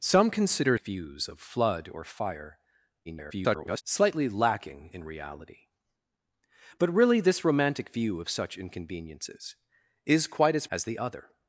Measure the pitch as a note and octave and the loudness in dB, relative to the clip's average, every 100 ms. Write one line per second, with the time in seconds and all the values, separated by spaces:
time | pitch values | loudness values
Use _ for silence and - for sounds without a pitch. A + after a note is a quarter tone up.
0 | - F#3 A3 G#3+ G3+ - C#3 A#2+ - F#2+ | 6 6 6 2 0 2 2 2 0 -8
1 | D#2 C#2+ - D2 - B2 A2+ E2+ D#2+ - | -8 -8 -10 -10 -8 0 2 0 -6 -12
2 | D#2 - G#2 D#2 D2+ - _ _ _ _ | -14 -8 -6 -6 -14 -18 _ _ _ _
3 | E2 D#2+ D2+ G2 F#2 D#2 - - - - | -14 -12 -10 -2 0 0 -2 -6 -4 2
4 | G3+ D#3 C3+ G2+ A#2 G2+ - C#2+ D#2+ F#2 | 2 2 -2 2 2 2 -8 -16 -14 -12
5 | D#2+ D#2 D2 D2 - - _ _ _ _ | -12 -10 -12 -14 -18 -20 _ _ _ _
6 | _ _ _ _ _ _ - - F3 F3 | _ _ _ _ _ _ -20 0 2 6
7 | A#3+ A#3 F#3 F3+ E3 C#3+ C#3+ C#3 - A#2 | 6 6 4 4 4 4 2 0 -6 -2
8 | A2+ E2+ E2+ - F#2 - F#2 - D#2+ F2 | -2 -2 -4 -4 -6 -8 -10 -10 -8 -10
9 | E2 D#2+ - - - - _ _ _ _ | -10 -12 -14 -14 -18 -18 _ _ _ _
10 | - D#3+ D#3 - D#3 D#3 - F2+ - A2 | 2 2 2 2 2 2 -4 -6 -6 -6
11 | B2 - - _ | -8 -8 -20 _